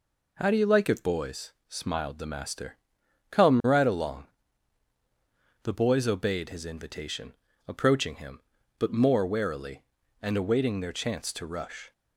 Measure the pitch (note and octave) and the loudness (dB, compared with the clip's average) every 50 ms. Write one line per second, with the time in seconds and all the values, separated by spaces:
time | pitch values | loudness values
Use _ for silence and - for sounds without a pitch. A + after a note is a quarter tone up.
0 | _ _ _ _ _ _ _ - - G3+ G#3+ A3 G#3+ G3+ G#3+ G#3 G3+ - G#2+ - | _ _ _ _ _ _ _ -2 0 2 4 4 4 6 6 4 6 4 0 2
1 | _ F2+ F2 E2 D2 C2+ - - - - _ _ _ _ - - - F2+ E2 D#2+ | _ 0 0 0 -2 -6 -8 -12 -14 -16 _ _ _ _ -12 -8 -4 -2 -2 -2
2 | D#2 C#2+ D2 D#2 E2 D#2 D2+ D2 - - - - - - - _ _ _ _ _ | -2 -4 -8 -8 -8 -6 -6 -6 -8 -8 -8 -10 -10 -12 -12 _ _ _ _ _
3 | _ _ _ _ _ _ - - G3 D#3 C3+ A#2+ A#2 B2 C#3 C#3+ C#3 B2 G2 E2 | _ _ _ _ _ _ 4 6 6 8 6 6 4 4 4 4 4 2 2 0
4 | D#2+ D2 C2+ C#2+ D2 _ _ _ _ _ _ _ _ _ _ _ _ _ _ _ | -4 -4 -6 -10 -16 _ _ _ _ _ _ _ _ _ _ _ _ _ _ _
5 | _ _ _ _ _ _ _ _ _ _ _ _ _ A2+ G2 - A#2 A#2+ B2+ C3+ | _ _ _ _ _ _ _ _ _ _ _ _ _ -6 -2 0 2 2 2 2
6 | A#2+ A#2+ G#2 F#2+ - G#2 F#2+ F2+ E2 - F#2 E2+ D#2+ E2 E2 D#2+ D#2 D2+ - E2+ | 2 0 -2 0 -2 -2 -2 -2 -6 -8 -10 -10 -10 -10 -10 -10 -12 -12 -10 -10
7 | D2+ D2 - - - D2+ - _ _ _ _ _ _ - - - - C3 C#3 C3+ | -8 -8 -8 -10 -10 -16 -20 _ _ _ _ _ _ -14 -6 0 4 4 4 4
8 | - E2+ C#2+ - - C2+ C2+ - _ _ _ _ _ _ _ _ A#2 G#2+ - A2+ | 0 -6 -8 -10 -14 -14 -14 -16 _ _ _ _ _ _ _ _ -2 0 4 4
9 | B2 C#3 C3+ G#2+ F#2+ F2+ G#2 A2+ G#2+ F2+ D2+ C#2 C#2 C#2 C#2 - _ _ _ _ | 4 6 6 4 2 0 0 -2 -2 -4 -4 -6 -10 -12 -14 -16 _ _ _ _
10 | _ _ _ _ - G#2 G#2 G2+ F#2 F#2+ A2+ C3 C3 B2 G#2 F#2+ F2+ F2 E2+ - | _ _ _ _ -4 -2 -2 -2 0 2 0 2 2 0 -2 -4 -6 -6 -8 -6
11 | - A#2+ G#2 D#2+ - - - - F2 D#2+ E2+ E2+ D2 - - - - - _ _ | -4 -4 -4 -4 -8 -10 -10 -8 -10 -8 -8 -8 -8 -8 -12 -18 -18 -20 _ _
12 | _ _ _ | _ _ _